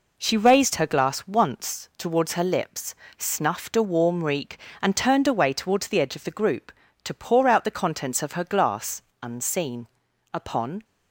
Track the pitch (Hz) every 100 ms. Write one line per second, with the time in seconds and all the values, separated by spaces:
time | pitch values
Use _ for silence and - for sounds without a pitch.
0 | _ _ - 220 233 269 262 - 160 147
1 | 131 - - 226 175 - - - - -
2 | 175 165 160 - 180 151 - - - -
3 | - - - - 156 185 - 226 208 165
4 | 170 175 156 143 - - - - 190 196
5 | 247 269 277 220 139 135 - 196 - 190
6 | 135 - - - 208 120 - - _ _
7 | - 156 - 240 262 220 220 - 175 156
8 | 135 123 147 175 175 202 135 104 - -
9 | _ _ 120 120 - - 131 120 120 _
10 | _ _ _ 135 - 127 117 190 - _
11 | _